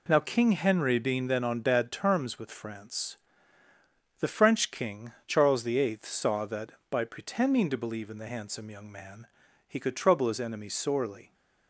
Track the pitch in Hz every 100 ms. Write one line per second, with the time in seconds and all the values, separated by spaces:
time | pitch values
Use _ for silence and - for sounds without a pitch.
0 | - 156 - - 240 190 190 185 135 123
1 | 123 127 127 131 120 120 120 123 120 -
2 | 196 185 123 - 110 - 107 101 104 -
3 | - - _ _ _ _ _ _ _ _
4 | _ _ - - 220 226 - - 117 101
5 | 113 - - - 143 131 117 123 131 110
6 | - - 123 107 107 107 110 - _ 123
7 | - - - - 262 262 170 127 117 113
8 | 104 107 110 120 104 - 107 101 104 101
9 | 95 104 117 _ _ _ _ 131 135 127
10 | 196 165 120 110 117 107 104 - - 143
11 | 113 101 - _ _ _